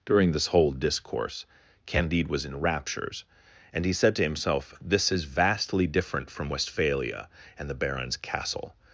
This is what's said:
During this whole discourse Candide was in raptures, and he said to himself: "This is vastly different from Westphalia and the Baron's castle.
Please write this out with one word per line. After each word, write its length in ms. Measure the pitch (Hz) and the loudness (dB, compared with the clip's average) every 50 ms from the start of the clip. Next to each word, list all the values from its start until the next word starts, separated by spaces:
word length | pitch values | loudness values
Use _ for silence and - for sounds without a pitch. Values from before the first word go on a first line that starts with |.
| _ | _
During 260 | - 104 101 95 87 | 4 4 6 6 6
this 160 | 76 76 - | 4 2 0
whole 240 | - - 87 80 73 | 4 6 6 6 6
discourse 720 | 65 65 73 76 - - _ - - 58 53 - - - - _ _ - _ _ _ _ _ | 2 0 -2 -2 -2 -2 _ -6 -6 -4 -4 -6 -8 -12 -16 _ _ -20 _ _ _ _ _
Candide 420 | - - - 85 78 85 85 80 | -2 0 0 0 2 2 0 2
was 180 | 69 - 69 - | 0 -2 -4 -4
in 140 | 71 69 69 | -6 -6 0
raptures, 680 | 76 85 80 73 71 - - - - - - - - _ _ _ _ - - - - - - | 0 0 0 0 -4 -6 -8 -6 -8 -8 -8 -12 -14 _ _ _ _ -20 -20 -20 -20 -6 -4
and 120 | 85 85 | 0 0
he 80 | 92 90 | 0 2
said 220 | - - 110 107 | 4 4 4 4
to 80 | - 92 | 4 0
himself: 540 | 76 78 73 - 85 73 69 - - - - | 0 0 -2 0 0 0 0 -2 -6 -18 -14
"This 300 | - 85 95 98 - - | 0 2 2 2 2 2
is 120 | 95 90 80 | 0 0 -2
vastly 640 | 71 67 87 87 98 107 107 - - - 95 92 | -2 0 2 2 2 2 0 -2 0 2 0 2
different 420 | 78 73 92 - - - 69 67 - | 2 2 0 0 0 -6 -6 -6 -8
from 220 | - - 76 71 | -8 -8 -6 -4
Westphalia 760 | 71 71 - - - - 80 73 69 69 64 58 52 52 - - _ - - - - | -4 -4 -4 -4 -2 0 0 0 0 0 -2 -4 -6 -10 -12 -14 _ -20 -20 -20 -14
and 120 | - 76 69 | -12 -8 -8
the 40 | 69 | -4
Baron's 440 | 64 78 69 67 65 62 64 - | -4 -2 -2 -2 -4 -4 -6 -8
castle. 580 | - - - - - - - - - - - - _ _ _ | -8 -6 -8 -6 -6 -6 -6 -8 -8 -10 -12 -16 _ _ _